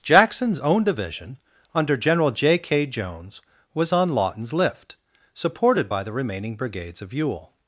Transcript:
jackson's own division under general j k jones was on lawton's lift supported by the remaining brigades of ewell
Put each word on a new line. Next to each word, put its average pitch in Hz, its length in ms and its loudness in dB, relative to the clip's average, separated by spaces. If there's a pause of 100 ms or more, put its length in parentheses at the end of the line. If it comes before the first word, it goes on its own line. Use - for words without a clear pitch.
jackson's 208 580 4
own 165 240 2
division 113 540 -4 (380)
under 151 200 2
general 156 360 2
j 147 260 2
k 147 280 0
jones 92 560 -8 (320)
was 160 200 0
on 175 220 2
lawton's 110 360 0
lift - 460 -2 (360)
supported 190 560 0
by 98 160 -2
the 107 100 -6
remaining 110 420 -4
brigades 101 480 -8
of 98 100 -12
ewell 131 400 -4 (140)